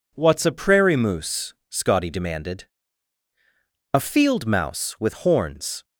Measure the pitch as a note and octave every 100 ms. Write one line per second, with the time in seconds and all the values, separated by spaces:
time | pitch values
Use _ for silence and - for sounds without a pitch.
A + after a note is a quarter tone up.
0 | _ - D#3+ D#3 E3 - - G3 G3 C#3+
1 | A2 E2+ - - - _ _ - - F#2+
2 | F2 F2+ F2 D#2 D#2 F#2+ - _ _ _
3 | _ _ _ _ _ _ _ _ _ C#3
4 | - D4 C#4+ A#3+ A2 G2+ D2 - - -
5 | G#2+ - F3+ D3+ D#2+ - - - _